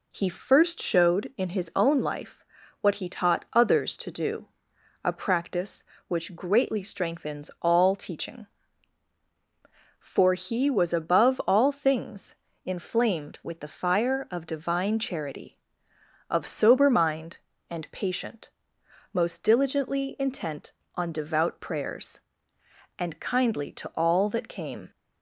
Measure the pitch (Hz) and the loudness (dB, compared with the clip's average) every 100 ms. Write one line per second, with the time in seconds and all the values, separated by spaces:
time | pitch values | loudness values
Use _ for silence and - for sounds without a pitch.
0 | _ - 190 - - 277 339 - - 185 | _ -4 -4 -4 4 4 4 0 2 4
1 | 175 180 208 - 185 190 175 - 240 294 | 4 2 -4 -6 -4 -2 -2 2 2 2
2 | 156 76 - - _ - - _ 202 196 | -2 -4 -10 -20 _ -20 -20 _ 0 0
3 | 180 - 175 170 - 233 226 156 131 - | -6 -2 0 0 0 2 4 2 0 -6
4 | - 180 151 98 - _ _ _ _ _ | -8 -4 -4 -4 -10 _ _ _ _ _
5 | 175 170 - 175 170 175 196 - - - | -4 -2 0 0 0 -4 -4 -6 -10 -20
6 | _ 170 - 165 175 214 - 214 185 - | _ -4 -4 -10 2 2 2 -4 -4 -4
7 | 170 165 151 147 - - 170 170 185 196 | -6 -4 -8 -8 -10 -2 2 4 4 2
8 | - 160 - - 208 _ _ _ _ _ | -6 -8 -8 -10 -18 _ _ _ _ _
9 | _ _ _ _ _ _ _ _ _ _ | _ _ _ _ _ _ _ _ _ _
10 | - - 185 180 - 233 285 233 170 170 | -2 4 4 2 -2 0 0 2 0 0
11 | 160 185 240 262 - 196 269 277 269 262 | 2 4 6 2 0 2 2 2 0 0
12 | - 214 - _ _ _ - 180 - 233 | -4 -10 -12 _ _ _ -8 -8 -2 0
13 | 240 170 147 - - 165 151 - 180 190 | 2 0 -6 -12 -10 -10 -12 -4 0 2
14 | 240 269 269 180 160 156 170 175 196 220 | 0 -4 -4 -8 -6 -6 -2 -2 0 -2
15 | - 170 143 - - _ _ _ _ _ | -2 -4 -6 -8 -14 _ _ _ _ _
16 | _ _ _ 165 165 - 214 254 285 214 | _ _ _ -4 -2 4 6 6 6 4
17 | 160 156 165 - _ _ _ 170 156 - | 2 -2 -12 -18 _ _ _ -8 -8 -6
18 | 185 175 214 220 - _ _ _ _ - | -4 -4 -8 -12 -20 _ _ _ _ -20
19 | _ 185 175 - - 233 277 277 - 277 | _ -2 0 0 4 4 4 0 0 -2
20 | 269 - 269 269 165 151 - _ _ - | -4 -2 -4 -2 -6 -6 -12 _ _ -6
21 | 170 160 156 156 165 - - 156 135 - | -4 -4 -2 0 0 -2 -6 -4 -4 -6
22 | - - _ _ _ _ _ _ _ - | -8 -10 _ _ _ _ _ _ _ -8
23 | 175 160 - 247 247 214 143 - - - | -6 -6 -4 0 0 -2 -6 -8 -8 -2
24 | 165 175 202 220 220 - 151 110 90 _ | 0 2 0 -2 -6 -10 -8 -10 -14 _
25 | _ _ | _ _